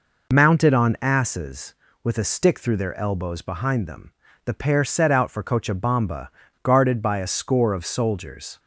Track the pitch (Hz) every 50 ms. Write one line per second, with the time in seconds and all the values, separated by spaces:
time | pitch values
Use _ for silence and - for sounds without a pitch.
0 | _ _ _ _ _ _ 127 143 147 156 165 - - 156 131 123 120 117 113 -
1 | 120 135 135 135 123 - - 90 78 69 67 65 - - _ _ _ _ _ _
2 | _ 120 110 113 101 - - - - 180 170 - - 120 113 92 98 90 - -
3 | 104 104 101 90 92 87 85 82 - - 90 82 113 135 135 117 98 78 69 53
4 | 50 - _ _ _ _ _ _ _ - 113 _ - 147 143 147 143 - - -
5 | 165 151 139 127 123 - - 107 98 - 127 117 - - 101 92 104 120 123 123
6 | 110 85 82 67 67 - _ - - _ _ _ _ 131 127 135 135 127 127 113
7 | 107 107 104 101 92 92 - - - - 131 127 120 110 98 90 85 - - -
8 | 117 113 104 87 - 71 62 57 - - - _ _